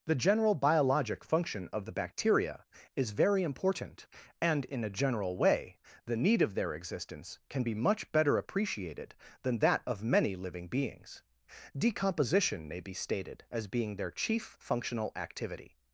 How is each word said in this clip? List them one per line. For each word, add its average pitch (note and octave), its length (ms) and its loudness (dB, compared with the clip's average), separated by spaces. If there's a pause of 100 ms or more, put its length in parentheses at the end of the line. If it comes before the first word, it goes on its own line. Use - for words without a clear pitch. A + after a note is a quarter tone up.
The D#3 100 2
general G#3 380 4
biologic C#3 680 4
function D#3 480 0
of G2+ 140 -4
the G2 60 -8
bacteria F#2+ 720 0 (300)
is A#2+ 160 0
very F#3+ 320 2
important C#3+ 640 -2 (340)
and D#3 240 2
in B2 180 -4
a A2 60 -2
general G2+ 480 0
way G#2+ 400 2 (300)
the A#2 100 0
need F3+ 240 4
of A2+ 140 2
their F#2 180 0
existence E2+ 640 -8 (120)
can C3 140 -2
be A2+ 120 0
much D3+ 400 0
better D3 240 4
appreciated F#2+ 760 -4 (280)
than A#2+ 180 0
that D#3+ 260 4
of G2+ 160 -4
many A#2 360 2
living F2 320 -8
beings. - 520 -4 (560)
Decomposition D#3+ 880 0
may E2 140 -6
be F#2 140 -8
stated F#2+ 580 -6
as A2 160 -4
being G#2+ 300 -2
their F#2 140 -4
chief - 500 -4
functional A#2 560 -2
activity. F2 580 -8 (180)